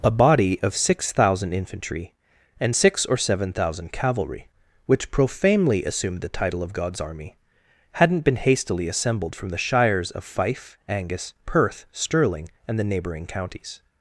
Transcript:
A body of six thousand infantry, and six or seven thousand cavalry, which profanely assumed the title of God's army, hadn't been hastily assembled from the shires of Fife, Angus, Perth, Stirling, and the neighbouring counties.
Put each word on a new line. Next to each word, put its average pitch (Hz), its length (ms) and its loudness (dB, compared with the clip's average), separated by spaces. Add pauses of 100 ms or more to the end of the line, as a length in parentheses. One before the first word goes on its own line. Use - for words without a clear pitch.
A 113 60 6
body 110 540 6
of - 120 0
six - 360 0
thousand 98 420 2
infantry, 90 600 -8 (440)
and 120 160 0
six - 320 2
or 127 120 2
seven 95 360 -2
thousand 85 380 -4
cavalry, 104 580 -4 (380)
which - 240 2
profanely 151 720 2
assumed 87 380 -4
the - 80 -6
title 90 340 -2
of 87 100 -8
God's 90 280 -6
army, 78 360 -10 (560)
hadn't 175 280 4
been 131 160 2
hastily 95 500 2
assembled 92 480 -2
from 95 140 -10
the 92 80 -4
shires 107 560 2
of - 100 -8
Fife, - 540 -4 (100)
Angus, 92 480 -6 (100)
Perth, - 460 0
Stirling, 92 580 -2 (180)
and 113 120 -2
the 107 40 0
neighbouring 87 420 -4
counties. - 560 -10 (200)